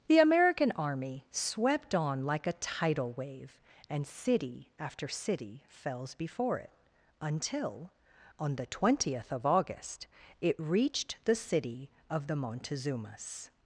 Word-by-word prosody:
The 320 0 +10
American 325 -3 +8
army 135 -4 -4
swept 275 +1 +1
on 140 -6 +1
like 150 +1 -1
a 175 - +1
tidal 155 -7 0
wave, 135 +1 -10 0.3
and 145 0 -2
city 145 - -1
after - - -6
city 115 +8 -4
fells 130 -2 -7
before 240 +10 -1
it, - - -14 0.5
until, 160 - -3 0.5
on 150 -3 -1
the 130 -1 -5
twentieth 140 - +2
of 130 -2 -4
August, 180 +2 +1 0.3
it - - +3
reached 200 - +1
the 225 - +6
city 140 - -2 0.2
of 160 -3 -2
the 155 - -1
Montezumas. 130 -2 -5
150 Hz, 125 wpm, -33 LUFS, 135-225 Hz, 0.5 s, The